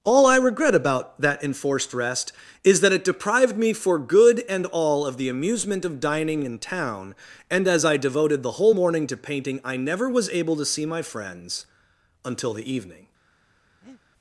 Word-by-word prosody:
All 265 +6 +6
I 260 0 +7
regret 255 +4 +2
about 135 -2 0
that 145 0 +1
enforced 140 -1 -3
rest 125 0 -3 0.3
is 190 -2 +6
that 200 -1 +6
it 190 -2 +2
deprived 235 +6 +2
me 225 0 +1
for 185 -5 -1
good 235 - +6
and 190 -1 -3
all 150 -4 0
of 130 -1 -7
the 135 -1 -4
amusement 190 - -3
of 155 -7 -6
dining 155 -1 -2
in 120 -2 -9
town, 110 - -7 0.4
and 185 +1 +1
as 170 -3 +3
I 155 -3 +3
devoted 145 +1 0
the 125 - -5
whole 215 +6 +4
morning 170 -6 0
to - - -6
painting 135 -1 -7
I 130 +1 -5
never 160 - -3
was 245 -5 0
able 165 -2 -2
to 145 - -4
see 150 +2 -1
my 165 +1 -5
friends 90 - -10 0.6
until 125 -3 -6
the 110 +5 -10
evening. 110 -10 -10
155 Hz, 180 wpm, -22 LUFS, 130-190 Hz, 0.6 s, I